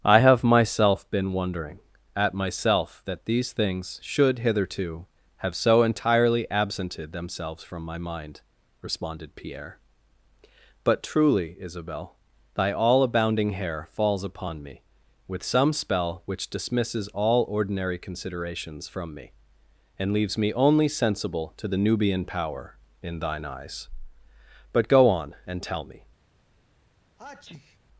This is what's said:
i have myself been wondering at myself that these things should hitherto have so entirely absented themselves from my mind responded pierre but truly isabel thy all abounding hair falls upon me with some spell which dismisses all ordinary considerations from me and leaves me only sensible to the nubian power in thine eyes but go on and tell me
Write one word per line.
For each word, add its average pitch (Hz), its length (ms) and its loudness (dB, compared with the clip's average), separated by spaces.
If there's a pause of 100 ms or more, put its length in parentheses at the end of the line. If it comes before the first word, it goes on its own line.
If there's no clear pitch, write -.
i 107 180 8
have 127 240 8
myself 113 680 4
been 95 240 0
wondering 92 460 -4 (360)
at 101 180 0
myself 95 680 0
that 92 220 -8
these 120 260 -2
things 92 500 -2
should 131 380 2
hitherto 95 680 -2 (320)
have 92 160 -4
so 117 280 6
entirely 117 680 2
absented 95 640 -4
themselves 85 520 -10
from 85 180 -10
my 82 160 -8
mind 82 420 -10 (400)
responded 80 560 -10
pierre 73 420 -12 (1080)
but 113 160 2
truly 101 580 2
isabel 82 560 -10 (380)
thy 98 180 0
all 120 320 4
abounding 110 480 2
hair 85 400 -6
falls 104 320 0
upon 82 400 -8
me 71 200 -16 (440)
with 92 160 -8
some 143 300 2
spell 87 500 -4
which - 260 -6
dismisses 110 600 -4
all 113 400 2
ordinary 98 480 -2
considerations 87 880 -8
from 85 260 -8
me 65 200 -16 (640)
and 98 160 0
leaves 104 240 0
me 107 160 2
only 151 340 4
sensible 92 720 -2
to 107 100 -6
the 92 100 0
nubian 101 460 2
power 76 540 -8 (240)
in 85 180 -8
thine 78 240 -6
eyes 69 460 -12 (840)
but 117 160 2
go 131 220 8
on 78 260 -2 (100)
and 90 160 -6
tell 82 220 -8
me - 220 -18 (1900)